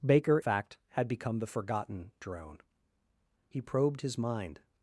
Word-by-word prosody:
Baker, 150 +2 +8
fact, 100 -8 0
had 125 -1 +1
become 115 -2 -2
the 115 - -2
forgotten 105 -3 -4
drone. 85 -5 -10 0.9
He 135 - -5
probed 135 +3 +2
his 135 -4 -3
mind. 110 -10 -3
115 Hz, 135 wpm, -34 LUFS, 100-135 Hz, 0.9 s, Baker